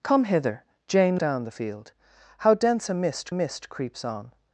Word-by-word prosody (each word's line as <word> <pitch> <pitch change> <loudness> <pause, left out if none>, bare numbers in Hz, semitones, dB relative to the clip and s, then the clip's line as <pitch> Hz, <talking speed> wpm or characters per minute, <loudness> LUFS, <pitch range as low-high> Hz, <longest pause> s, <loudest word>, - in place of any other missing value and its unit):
"Come 275 -2 +5
hither, 140 - 0 0.2
Jane, 185 -2 +4
down 145 -7 -1
the 115 - -9
field; 110 -2 -9 0.5
How 220 0 +7
dense 235 0 +1
a 190 - -1
mist 180 -1 -3
mist 175 -6 -4
creeps 130 -1 -8
on! 115 0 -8
160 Hz, 170 wpm, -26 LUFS, 120-190 Hz, 0.5 s, How